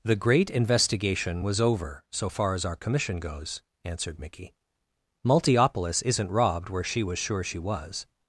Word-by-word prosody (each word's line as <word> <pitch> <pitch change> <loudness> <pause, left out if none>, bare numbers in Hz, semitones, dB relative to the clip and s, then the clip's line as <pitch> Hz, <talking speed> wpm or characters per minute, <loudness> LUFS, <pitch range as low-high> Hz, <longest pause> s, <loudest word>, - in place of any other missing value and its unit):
"The 115 0 +3
great 125 - +4
investigation 105 -7 +1
was 100 +2 0
over, 115 -6 0
so - - -3
far 100 -3 -1
as 90 0 -2
our 85 -3 -4
commission 110 - -2
goes," 80 -2 -8 0.2
answered 85 -2 -6
Mickey. 75 0 -15 0.7
"Multiopolis 125 - +4
isn't 110 -6 0
robbed 100 -5 +1
where 90 -1 -4
she 115 +4 -1
was 90 -2 -4
sure 100 -5 -2
she 90 - -5
was. 100 +5 -6
100 Hz, 160 wpm, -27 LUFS, 90-115 Hz, 0.7 s, great